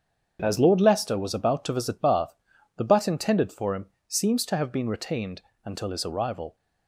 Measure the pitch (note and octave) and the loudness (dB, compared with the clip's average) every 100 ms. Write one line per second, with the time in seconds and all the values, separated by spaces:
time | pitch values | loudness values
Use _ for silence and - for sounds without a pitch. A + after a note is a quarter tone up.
0 | _ _ _ - G#2+ G#2+ D3 F#3+ G#3+ G3+ | _ _ _ -4 -2 4 4 6 4 4
1 | - G#2 G2 G2+ A2+ C#3+ - B2+ A#2+ A2 | 0 -2 -2 -2 0 0 -2 -4 -4 0
2 | D3 F#2+ E2 _ _ _ _ - A#2 G#3 | 2 2 0 _ _ _ _ -8 2 4
3 | G3+ D#3 - G#3 A#2+ - G#2 G2 G2 _ | 4 -2 0 0 0 -2 -4 -4 -8 _
4 | _ - G3+ A#3+ - E3+ C3+ C3 A#2+ G#2 | _ -2 0 0 -2 -2 -2 -2 -4 -4
5 | - C#3 G2+ F2+ _ _ G#2 F#2+ G#2 F2+ | -6 -6 -6 -10 _ _ -12 -8 -6 -6
6 | F2+ F2 B2 F#2 D#2+ _ _ _ | -6 -4 -4 -6 -10 _ _ _